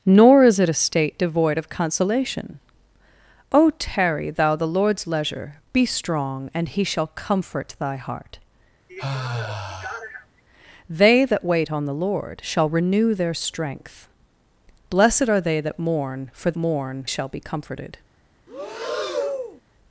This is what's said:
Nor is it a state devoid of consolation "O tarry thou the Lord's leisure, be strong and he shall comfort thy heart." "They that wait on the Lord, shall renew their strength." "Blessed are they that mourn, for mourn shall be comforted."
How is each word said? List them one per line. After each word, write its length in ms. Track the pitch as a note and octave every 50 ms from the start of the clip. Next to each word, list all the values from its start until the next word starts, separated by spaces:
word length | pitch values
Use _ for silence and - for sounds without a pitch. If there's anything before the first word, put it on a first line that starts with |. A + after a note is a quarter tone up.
| _
Nor 380 | F#3+ F#3+ G#3 A3 B3 C4+ C#4 C4
is 160 | A#3+ G3+ G3
it 100 | F#3 E3
a 40 | D#3
state 440 | - - - - E3 D#3 D3 - -
devoid 400 | F#3 E3+ D#3 E3 D#3+ D#3 D3 D#3+
of 100 | D#3 _
consolation 880 | - - F3 D#3 - - F#3 G3 A3 C4 C4 - - - - - - C#3+ _ _ _ _ _ _ _ _ _ _ _ _ _ _ _ _ _ _
"O 180 | - C#4+ D#4+ D#4+ -
tarry 540 | _ - - - G#3 F#3 E3+ D#3 D3 D3+ D3+
thou 240 | D#3 - D#3 D#3 D#3
the 100 | D#3 E3
Lord's 400 | D#3+ E3 F#3 G3+ G#3+ G#3 - -
leisure, 520 | E3 E3 D#3 D3+ - - B2+ G2 C#3+ D3 - _ _ -
be 120 | B3+ B3+
strong 640 | A#3 - - - - E3 D3+ C#3 C3+ C3+ C3+ C3+ C3+ -
and 140 | E3+ E3 D#3
he 140 | - G3 G3
shall 280 | - - F3 D#3 D#3+
comfort 640 | _ - - - G3+ F#3+ F3 - - C#3+ - - -
thy 200 | _ D3 C#3 C#3
heart." 420 | C3 B2 - B2 C3+ - - - - _ _ _ _ _ _ _ _ _ _ - - C3+ C3+ C3+ C3 B2+ B2 B2 A#2 A2+ A2 G#2+ G2+ G2 - - - - - - - - - - - _ _ _ _ _ _ _ _ - - - - _ -
"They 360 | E3 D#3 G3+ G#3+ A#3+ B3 C4+
that 200 | B3+ A3 - -
wait 280 | F3 E3+ E3 D#3 -
on 120 | D#3 D3 D3
the 100 | C#3+ C#3
Lord, 460 | D3+ F3 G3+ G3+ D3+ - - D#2+ -
shall 280 | - - - F3 D#3 D3+
renew 480 | D#3 E3 F3 F3+ F#3+ G#3 A3+ A3+ G#3+
their 180 | F#3 F3 E3+ E3
strength." 720 | - - - - - D#3+ C#3 C3 - - - - - - _ _ _ _ _ _ _ _ _ _ _ _ - _ _ _ _
"Blessed 380 | F3+ F#3 G#3 A#3 A3 - C#4+ A3+
are 120 | G#3+ G3
they 180 | E3 E3+ D#3+ D#3
that 180 | D3 D#3 -
mourn, 540 | - E3 E3 E3 D3+ C#3 C3 C3 C3+ C3+ A#2+
for 200 | _ - - F3 D#3+
mourn 540 | E3+ E3 E3 D#3+ C#3 C3+ C3 C3 C3+ C3
shall 240 | - - - C3+ C3+
be 100 | - D3
comforted." 600 | - - - D3+ D3 - C3 C3 C3+ - - _ _ _ _ _ _ _ _ _ _ - A#4 C#5 - G#4+ A4 A4+ A4+ C5 - - - C#5+ - D5 C#5 C#5+ C#5 C5 B4 G#4+ E4 - _ _ _ _ _ _